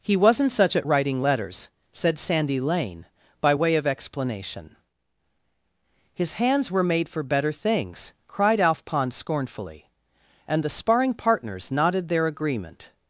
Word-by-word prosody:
"He 205 Hz, -2 st, +2 dB
wasn't 235 Hz, +7 st, +5 dB
such 200 Hz, -7 st, +3 dB
at -, -, 0 dB
writing 140 Hz, -3 st, +1 dB
letters," 110 Hz, -10 st, -1 dB, 0.2 s
said 165 Hz, -3 st, 0 dB
Sandy 150 Hz, -7 st, -1 dB
Lane, 130 Hz, -, -3 dB, 0.3 s
by 145 Hz, -1 st, +5 dB
way 165 Hz, +2 st, +2 dB
of 150 Hz, -2 st, 0 dB
explanation. 125 Hz, -7 st, -5 dB, 1.4 s
"His 175 Hz, -3 st, -3 dB
hands 260 Hz, +2 st, +1 dB
were 185 Hz, 0 st, +1 dB
made 165 Hz, -2 st, +1 dB
for 155 Hz, -, -5 dB
better 140 Hz, +3 st, 0 dB
things," 155 Hz, -, -3 dB
cried 210 Hz, +2 st, +2 dB
Alf 165 Hz, -3 st, +3 dB
Pond 135 Hz, -6 st, -2 dB
scornfully, 115 Hz, -, -7 dB, 0.6 s
and 155 Hz, 0 st, 0 dB
the 150 Hz, -, -2 dB
sparring 245 Hz, -, +2 dB
partners 120 Hz, -, -1 dB
nodded 170 Hz, +5 st, +1 dB
their 160 Hz, -1 st, +2 dB
agreement. 135 Hz, -, -6 dB
155 Hz, 140 wpm, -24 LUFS, 135-185 Hz, 1.4 s, wasn't